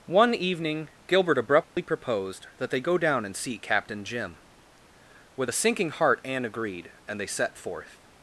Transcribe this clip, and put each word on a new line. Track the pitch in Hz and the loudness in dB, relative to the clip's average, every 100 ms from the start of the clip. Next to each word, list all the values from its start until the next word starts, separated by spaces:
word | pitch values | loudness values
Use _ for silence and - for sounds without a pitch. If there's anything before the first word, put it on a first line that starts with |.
| - | 4
One | 180 240 | 4 6
evening | 226 180 170 160 156 151 - | 4 -2 -2 -4 -6 -10 -18
Gilbert | - 185 175 135 | 2 4 6 2
abruptly | 113 147 - - | 6 4 4 -6
proposed | - 156 - 107 95 92 - - | -4 -4 -2 -2 -2 -10 -16 -8
that | 127 | -4
they | 135 | -2
go | 151 180 | 0 2
down | 160 135 | 4 2
and | 101 | -2
see | 95 - 107 | -6 -6 -8
Captain | - 104 - 104 | 0 0 0 -10
Jim. | 98 120 95 85 - - - - - - - - - | -6 -6 -6 -10 -20 -20 -20 -20 -20 -20 -20 -20 -16
With | - 127 | -4 -2
a | |
sinking | - 226 240 165 | 0 0 0 -4
heart | - 151 117 | 2 2 4
Anne | 131 131 | 0 -4
agreed, | 120 110 110 87 85 - - | -4 -4 -6 -6 -12 -18 -10
and | 104 | -8
they | 98 | -6
set | - 123 - | -2 -4 -4
forth. | 107 82 - - - - | -10 -10 -12 -20 -20 -20